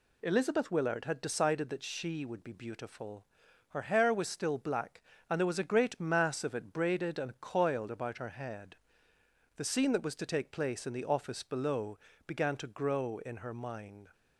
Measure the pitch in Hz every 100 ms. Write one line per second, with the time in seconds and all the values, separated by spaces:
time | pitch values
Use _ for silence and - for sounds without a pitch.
0 | _ _ 175 208 262 302 - 165 127 117
1 | 147 151 147 - 156 156 139 135 - -
2 | 170 160 135 113 120 98 117 110 113 -
3 | 107 104 _ _ _ _ _ 143 123 214
4 | 233 214 170 - 170 139 156 127 - -
5 | _ - _ 165 180 170 170 214 254 -
6 | 165 170 165 143 147 120 110 160 170 180
7 | 175 160 131 - - 185 170 127 107 113
8 | 120 117 120 120 135 104 98 - _ _
9 | _ _ _ _ _ - - 254 269 214
10 | 151 - 156 156 135 - 143 117 135 123
11 | 147 147 - 123 - 131 143 131 104 101
12 | - _ - 156 147 135 131 107 143 139
13 | 123 110 127 117 120 117 120 113 104 101
14 | 101 _ _